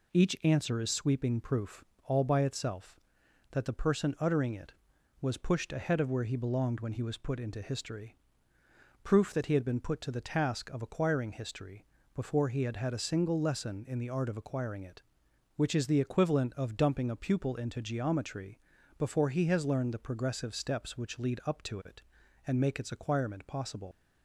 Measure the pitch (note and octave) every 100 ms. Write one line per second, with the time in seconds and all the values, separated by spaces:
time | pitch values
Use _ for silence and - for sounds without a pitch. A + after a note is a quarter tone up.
0 | _ F3 F#3 - D#3+ D#3 - A#2 A2+ -
1 | D3 C3+ B2+ A#2 - B2+ G2+ - _ _
2 | - C3+ C3 C#3 C#3 - B2+ F#2+ - -
3 | _ _ _ _ _ C#3 B2+ A#2+ D#3 D3
4 | D3 - D#3+ E3 B2+ G#2 F#2 _ _ _
5 | _ _ C3+ A#2+ - F3 - C3+ - E3
6 | C3+ C3 A#2 B2+ A#2+ B2+ B2+ A#2 A#2 A2
7 | A#2 - - B2 A2+ G#2 G2+ C3 - A2
8 | A2 _ _ _ _ _ _ _ - _
9 | - G3 G3 D#3 C#3+ D3 B2 A#2+ - D3+
10 | - A#2+ - D#3+ C#3+ A#2 - C#3+ A2+ -
11 | D#3+ D3 A2+ F#2+ A2 - F#2+ G2+ _ _
12 | _ - B2 D3 C#3 C3 B2 A2+ B2+ A#2+
13 | - E3 E3+ E3 D#3 C3 A#2 G2 B2+ B2
14 | A#2+ C3 B2 G#2+ - C3 A#2+ G2+ F#2 -
15 | _ _ _ _ _ - D3 D#3+ C3 D3
16 | C3 - F3+ D3 B2 - B2+ G#2+ D3 C3+
17 | B2 A#2 - G3 C3+ A#2+ A#2 B2 G#2+ A#2
18 | C3+ D#3+ A2 G#2 F#2+ A2 _ _ _ _
19 | C#3+ D#3+ D3 C#3 E3+ F3+ C#3+ C3+ B2 A#2
20 | - A#2 C3 B2 A#2 - - C3 - -
21 | A#2 - B2 A#2+ - D3+ - G#2 - -
22 | _ _ _ _ - B2+ C3+ - - A#2
23 | - C#3+ A#2+ G2 - C#3 C3 A2 F#2+ -
24 | _ _